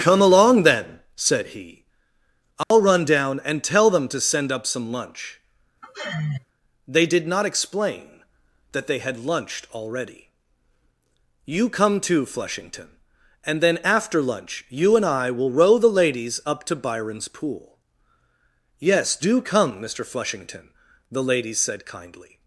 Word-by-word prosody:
"Come 185 +4 +5
along, 200 +4 +8
then!" - - +3
said - - 0
he; - - -18 0.7
"I'll 225 +1 +4
run 185 -4 +4
down 140 -3 +1
and 150 0 -4
tell 210 +6 +5
them 145 -7 0
to 135 +1 -6
send 140 +2 +1
up 130 - -5
some 120 -3 -4
lunch" 125 -5 -10 1.5
(they 160 +5 +4
did 170 0 0
not 195 +4 -1
explain 200 0 -4 0.5
that - - -6
they - - -2
had 130 -3 -7
lunched 165 +6 -5
already). 115 +2 -11 1.1
"You 200 - -1
come, 205 -1 +1
too, 165 -8 0
Flushington, - - -10 0.6
and 155 +1 -3
then 170 0 +4
after 210 -6 +2
lunch 125 -6 -7
you 185 - +4
and 215 - +1
I 125 -2 -1
will 130 +2 -2
row 175 - +6
the 235 -2 +4
ladies 125 -11 0
up 150 0 -5
to 170 - -3
Byron's 110 -5 -7
Pool?" - - -11 1.0
"Yes, - - +2
do 230 +10 0
come, 210 -1 +1
Mister - - -8
Flushington," - - -9 0.4
the 135 - -4
ladies 120 -4 -1
said - - -2
kindly. 85 0 -19
155 Hz, 140 wpm, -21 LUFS, 125-195 Hz, 1.5 s, along